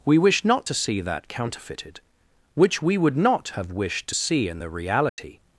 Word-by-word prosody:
We 150 +2 +5
wish 195 +4 +5
not 240 +4 +2
to 150 - -4
see 110 -6 -1
that 90 -2 -6
counterfeited, - - -9 0.6
which 185 +3 +4
we 180 +5 +1
would 155 -6 +2
not 240 +9 +2
have 90 -3 -8
wished 100 -1 -4
to - - -4
see - - +1
in 85 -1 -9
the 85 0 -10
reality. 85 +1 -3
145 Hz, 195 wpm, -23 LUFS, -, 0.6 s, We